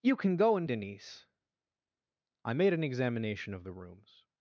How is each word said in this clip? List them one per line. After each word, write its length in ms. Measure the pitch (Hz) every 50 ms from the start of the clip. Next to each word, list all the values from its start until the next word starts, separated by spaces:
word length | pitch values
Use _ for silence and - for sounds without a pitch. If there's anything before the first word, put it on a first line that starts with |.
| -
"'You 120 | 247 269
can 200 | - - 196 180
go 220 | 165 208 226 220
and 100 | 185 170
Denise.' 640 | 160 120 110 101 98 101 104 - - - - - _ _ _ _ _ _ _ _ _ _ _ _ _ _ _ _ _ _ _ _ _ _ _ _
"I 80 | 113 117
made 180 | 143 185 196
an 140 | 180 160 156
examination 680 | 143 127 123 131 123 117 117 110 107 104 98 - 104 98
of 120 | 92 87
the 80 | 95 90
rooms. 520 | 92 90 90 90 95 101 _ _ _ _ _ _ _